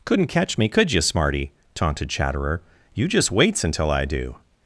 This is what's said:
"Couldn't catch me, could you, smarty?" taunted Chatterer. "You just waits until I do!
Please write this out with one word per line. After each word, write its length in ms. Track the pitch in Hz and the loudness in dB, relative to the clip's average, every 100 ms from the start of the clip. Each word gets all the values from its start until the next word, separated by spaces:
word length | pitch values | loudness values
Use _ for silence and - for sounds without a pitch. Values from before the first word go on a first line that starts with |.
"Couldn't 220 | - 254 180 | 2 2 2
catch 300 | 170 - - | 0 0 0
me, 100 | 110 | 2
could 240 | - 196 | 2 2
you, 100 | 90 | 2
smarty?" 500 | - 85 73 69 69 _ _ | 2 0 0 0 -6 _ _
taunted 340 | - 85 71 - | -2 -2 -2 -6
Chatterer. 520 | - 69 69 69 85 _ _ _ | -2 -2 -2 -4 -4 _ _ _
"You 140 | - 147 | -4 0
just 240 | 214 - | 0 0
waits 320 | 95 117 101 | 2 2 2
until 260 | 85 76 76 | -2 0 0
I 140 | 69 | 0
do! 320 | 69 69 64 - _ _ | 0 -4 -6 -10 _ _